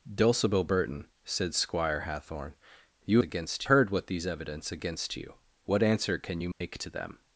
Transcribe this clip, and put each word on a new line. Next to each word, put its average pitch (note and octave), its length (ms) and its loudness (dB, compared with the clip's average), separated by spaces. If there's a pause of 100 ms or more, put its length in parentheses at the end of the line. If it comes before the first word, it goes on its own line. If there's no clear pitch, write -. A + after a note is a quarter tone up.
(100)
"Dulcibel G#2+ 520 4
Burton," C#2+ 460 0 (140)
said F2 300 -2
Squire D#2 480 0
Hathorne, D2+ 540 -8 (500)
"you G#2+ 160 6
against E2+ 440 -4
heard C3+ 260 6
what F#2 160 0
these F2 180 -4
evidence D#2 460 -6
against - 440 -6
you; - 200 -12 (300)
what G2+ 180 2
answer G#2+ 340 2
can E2+ 240 -6
you F2 80 -4
make - 300 -8
to - 120 -8
them?" E2+ 300 -10 (160)